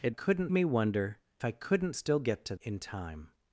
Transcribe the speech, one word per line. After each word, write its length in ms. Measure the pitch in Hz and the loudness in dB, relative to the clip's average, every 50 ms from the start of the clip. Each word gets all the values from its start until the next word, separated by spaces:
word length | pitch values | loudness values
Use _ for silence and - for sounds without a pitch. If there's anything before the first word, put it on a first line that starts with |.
It 140 | - | 0
couldn't 440 | - 117 - - 196 196 180 185 - | -2 -2 0 0 0 2 2 2 2
me 140 | 185 185 180 | 2 2 4
wonder 540 | 160 127 113 110 107 101 104 98 101 101 _ _ _ _ _ | 4 4 4 4 4 2 2 0 0 -4 _ _ _ _ _
I 80 | - 120 | -4 -4
couldn't 440 | 113 _ - - 196 190 180 180 - | -4 _ 0 0 0 2 2 -2 -4
still 240 | - - - 147 151 | -4 0 0 0 2
get 260 | 135 117 107 - _ | 2 0 -2 -2 _
to 100 | - 101 90 | -10 -10 -8
in 180 | - 110 104 95 | -6 -6 -6 -6
time. 500 | - - - 95 87 82 78 78 78 80 _ _ _ _ | -6 -8 -8 -8 -6 -8 -8 -10 -12 -16 _ _ _ _